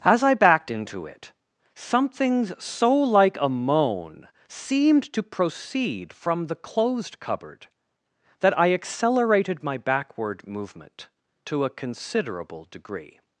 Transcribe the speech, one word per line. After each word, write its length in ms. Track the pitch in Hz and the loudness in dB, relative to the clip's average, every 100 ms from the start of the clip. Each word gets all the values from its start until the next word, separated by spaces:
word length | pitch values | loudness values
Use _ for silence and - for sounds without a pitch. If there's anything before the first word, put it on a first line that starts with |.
As 200 | - 233 | 4 4
I 100 | 269 | 4
backed 380 | 254 185 160 - | 6 6 6 0
into 340 | 113 104 98 | -8 -6 -8
it 260 | 76 - - _ _ _ _ | -10 -14 -20 _ _ _ _
something 720 | - - 240 269 - 262 247 208 - | -20 0 0 0 0 0 0 -2 -6
so 340 | - - 233 | -12 0 4
like 440 | 277 277 208 196 - | 4 4 6 4 2
a 80 | 139 | -2
moan 800 | 127 127 151 139 95 82 78 71 _ _ | 0 2 2 2 -2 -8 -16 -20 _ _
seemed 560 | - - 269 294 294 - | -18 -4 2 4 4 2
to 100 | - | -6
proceed 880 | - - 170 - - 262 233 101 90 | -6 -2 -2 -2 -8 -4 -4 -6 -10
from 360 | - 170 170 160 | -8 -4 -4 -4
the 80 | |
closed 640 | 165 - - 233 247 - - | -8 -4 0 0 -2 -8 -12
cupboard 480 | - 101 78 - - _ _ _ _ _ _ _ | -6 -6 -8 -20 -20 _ _ _ _ _ _ _
that 180 | 190 - | 0 4
I 160 | 175 | 2
accelerated 920 | 180 - - 233 254 233 202 190 165 | 2 -4 -2 0 2 2 2 0 -4
my 140 | 147 135 | -6 -4
backward 680 | 135 135 139 - 107 101 98 | -2 -2 -4 -6 -6 -6 -8
movement 600 | 104 101 82 73 - - _ _ _ | -10 -10 -14 -20 -20 -20 _ _ _
to 180 | - 147 | -6 -4
a 60 | 135 | -4
considerable 1000 | - 127 120 - 226 139 90 82 82 80 | -4 -10 -8 -6 -4 -4 -8 -10 -12 -16
degree. 520 | - - 98 76 _ _ _ | -20 -12 -12 -12 _ _ _